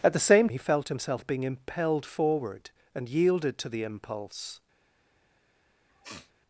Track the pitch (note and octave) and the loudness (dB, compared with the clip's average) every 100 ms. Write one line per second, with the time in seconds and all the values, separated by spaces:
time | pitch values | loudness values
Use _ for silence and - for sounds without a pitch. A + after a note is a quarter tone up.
0 | F#3 D#3+ - G#3 A#3 B2+ - D3 - C3+ | 4 2 8 8 8 0 0 0 0 -6
1 | - B2 - C3 C3 C3 - - E3 D3+ | -4 -6 -4 -4 -2 -6 -8 -4 0 0
2 | - - D#3 D#3 A#2 G2 - _ _ - | -2 -2 0 0 -4 -10 -18 _ _ -10
3 | A#2+ D3+ F3+ F#3 D3 A#2+ B2+ A2+ A2 G#2+ | -4 2 4 4 -2 -4 -8 -6 -6 -8
4 | - G#2+ G#2 - - - _ _ _ _ | -8 -8 -8 -12 -14 -16 _ _ _ _
5 | _ _ _ _ _ _ _ _ _ _ | _ _ _ _ _ _ _ _ _ _
6 | - - - _ | -18 -18 -18 _